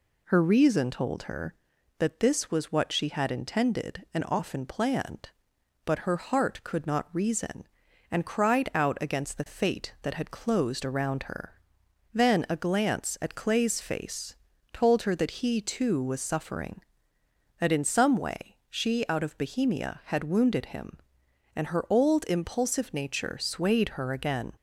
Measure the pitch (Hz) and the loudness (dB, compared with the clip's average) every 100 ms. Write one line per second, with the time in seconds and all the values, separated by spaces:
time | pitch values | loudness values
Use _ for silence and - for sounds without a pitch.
0 | _ _ - 180 165 226 285 196 123 - | _ _ 2 4 6 6 6 6 0 -2
1 | 127 - - 73 82 _ _ _ _ _ | -4 -4 -6 -6 -6 _ _ _ _ _
2 | 160 _ 226 - - 160 - 156 - - | -2 _ 2 2 -2 -2 0 -2 0 -2
3 | 151 - 139 127 131 214 247 208 - - | -2 -2 -2 -2 -2 0 2 0 -4 -10
4 | - 170 - 175 - 135 131 - 247 226 | -6 -6 -2 -4 -4 -8 -8 -2 0 0
5 | - - - _ _ _ _ _ - 156 | -4 -10 -16 _ _ _ _ _ -2 -2
6 | - 175 - 269 208 - - 165 147 147 | 0 -2 0 0 0 -4 -6 -4 -2 -4
7 | - 175 208 220 - - - _ _ _ | -2 -2 -2 -2 -6 -12 -16 _ _ _
8 | _ 175 165 - 208 254 262 160 143 - | _ -4 -2 0 2 2 0 0 0 0
9 | 151 139 143 - - - 190 - - - | -2 -4 -4 -6 -8 -2 -2 -2 -10 -8
10 | - 160 151 - 233 220 123 131 131 135 | -6 -6 -8 -6 0 2 2 -2 -4 -2
11 | 139 135 - - - _ _ _ _ _ | -2 -4 -6 -12 -14 _ _ _ _ _
12 | _ 220 247 202 - 170 175 196 208 117 | _ 2 4 4 2 -2 0 2 2 0
13 | - - 160 - - 226 233 - - - | -4 -6 -6 -4 0 2 2 -2 -4 -6
14 | - - - - _ _ _ - 233 233 | -6 -10 -12 -16 _ _ _ 2 4 4
15 | 202 180 156 - 240 233 202 - 254 151 | 2 0 -2 0 0 0 -2 -2 0 2
16 | 127 131 - 160 - - 78 - _ _ | 0 -4 -2 -4 -4 -8 -8 -10 _ _
17 | _ _ _ _ _ _ 170 160 143 - | _ _ _ _ _ _ 2 2 2 4
18 | 269 220 78 - - _ _ - 226 233 | 6 4 0 -6 -12 _ _ -4 0 0
19 | - 160 156 - 139 - 269 165 - - | 0 -2 -2 -4 -4 0 0 0 -4 -8
20 | - 151 151 190 247 147 - - 58 - | -4 -4 0 2 4 2 -4 -10 -10 -16
21 | _ _ _ _ _ - 156 170 - 220 | _ _ _ _ _ -6 -2 -2 2 4
22 | 285 311 - 175 170 - 247 - 254 143 | 6 2 2 -2 0 -2 0 -2 -2 -4
23 | 139 - - - - - 180 233 208 - | -4 -6 -6 -6 -8 -2 2 4 2 -2
24 | 131 131 147 131 113 - | -4 -2 -2 -2 -4 -10